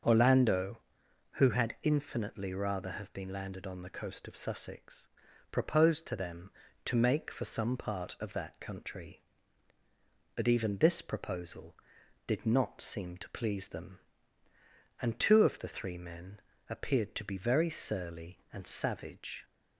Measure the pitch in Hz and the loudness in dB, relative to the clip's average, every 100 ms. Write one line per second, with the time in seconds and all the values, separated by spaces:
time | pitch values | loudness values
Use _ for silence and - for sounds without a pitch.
0 | - 113 123 131 120 92 95 113 _ _ | 6 6 8 8 6 4 0 -8 _ _
1 | _ _ _ - 131 110 117 - 147 147 | _ _ _ 2 4 4 -2 -2 0 0
2 | - 123 104 - 95 92 101 98 92 95 | 0 -4 -4 -4 -4 -2 -2 -2 -4 -8
3 | 101 - 95 98 95 95 95 92 90 - | -8 -8 -6 -6 -6 -6 -8 -8 -8 -8
4 | 98 - - - - 107 - - - - | -8 -8 -10 -6 -6 -4 -6 -10 -14 -16
5 | - _ - - _ - - 156 165 156 | -16 _ -20 -20 _ -2 2 6 6 4
6 | - 98 90 85 87 - - _ - 120 | -4 -4 -4 -6 -14 -18 -20 _ 0 4
7 | 123 151 - - 113 - 113 127 - 98 | 4 2 -2 -6 -4 -2 -2 -2 -4 -4
8 | 90 - 104 95 80 _ - 95 - 95 | -6 -8 -6 -6 -8 _ -10 -8 -8 -10
9 | 82 - _ _ _ _ _ _ _ _ | -12 -16 _ _ _ _ _ _ _ _
10 | _ _ _ - 110 120 110 101 170 - | _ _ _ 0 4 4 2 4 4 4
11 | - 104 - 90 87 92 85 - _ - | -4 -6 -4 -6 -6 -10 -14 -18 _ -20
12 | _ _ - 107 113 127 120 - - - | _ _ -2 0 4 4 2 -2 -6 -4
13 | 90 92 - - 117 101 - 85 90 95 | -6 -8 -12 -4 -2 -2 -4 -8 -10 -16
14 | _ _ _ _ _ _ _ _ _ _ | _ _ _ _ _ _ _ _ _ _
15 | 120 - - 220 175 - 110 - 98 87 | -4 0 6 8 6 2 -10 -6 -6 -6
16 | 87 85 90 104 _ _ _ 110 - 131 | -8 -10 -12 -16 _ _ _ -8 0 0
17 | 104 - 101 98 107 135 170 - - 98 | 0 -6 -6 -2 2 2 2 -2 -2 -4
18 | 87 82 85 - _ 104 92 - 131 104 | -4 -8 -12 -14 _ -6 -2 0 0 -2
19 | 80 - - - - _ _ | -8 -12 -12 -12 -16 _ _